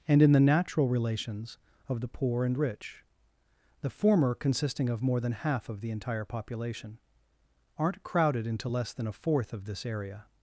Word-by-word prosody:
And 145 -1 +7
in 150 -1 +10
the 140 - +8
natural 145 +1 +5
relations 115 -2 -3 0.3
of 130 -4 -3
the 125 - -4
poor 125 0 -1
and 125 0 0
rich, 140 -8 -4 0.8
the 140 - -2
former 165 -10 +4
consisting 135 -1 0
of 115 -2 -3
more 125 -1 +2
than 120 0 -2
half 125 +1 -3
of 105 -3 -8
the 115 - -5
entire 110 0 -4
population, 115 -1 -8 0.8
aren't 165 +5 -1
crowded 150 -10 +2
into 115 +3 -4
less 120 -2 -3
than 115 -3 -5
a 110 - -5
fourth 140 -1 -1
of 100 -4 -8
this 105 +1 -8
area. 105 -2 -7
120 Hz, 180 wpm, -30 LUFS, 110-140 Hz, 0.8 s, in